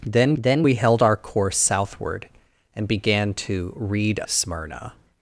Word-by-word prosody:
Then 120 +5 +3
then 135 +4 +2
we 140 -4 +4
held 115 0 +3
our 110 -1 +5
course 100 -2 -3
southward, 100 +1 0 0.5
and 105 -1 -5
began 105 -1 0
to 95 -3 -6
"read 105 0 -2
Smyrna. - - -3
105 Hz, 140 wpm, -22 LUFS, 100-115 Hz, 0.5 s, our